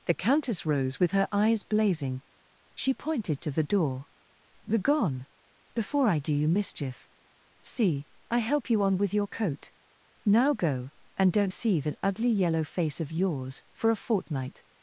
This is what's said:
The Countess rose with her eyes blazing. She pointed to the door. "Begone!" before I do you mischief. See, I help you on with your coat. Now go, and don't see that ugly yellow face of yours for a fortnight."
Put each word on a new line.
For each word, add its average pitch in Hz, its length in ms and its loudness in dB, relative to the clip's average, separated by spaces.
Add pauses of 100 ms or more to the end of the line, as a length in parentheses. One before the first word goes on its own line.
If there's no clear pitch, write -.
The 170 100 0
Countess 254 500 0
rose 135 340 0
with 175 120 2
her 196 200 2
eyes 214 320 2
blazing. 170 600 0 (500)
She - 200 -2
pointed 240 480 -2
to 151 100 -4
the 151 160 0
door. 139 400 0 (600)
"Begone!" 190 600 0 (460)
before 262 320 0
I 170 140 2
do 147 140 -2
you 151 160 2
mischief. 165 580 -4 (540)
See, 156 440 0 (240)
I 240 100 0
help 240 300 -2
you 214 120 2
on 196 160 2
with 202 160 0
your 202 140 0
coat. - 440 -4 (540)
Now 233 260 4
go, 139 380 -2 (260)
and 190 160 4
don't 202 220 2
see 190 320 0
that 151 240 -2
ugly 208 260 0
yellow 175 340 2
face 156 360 -2
of 156 120 -4
yours 156 600 -2
for - 180 0
a 220 60 2
fortnight." 143 680 -4 (200)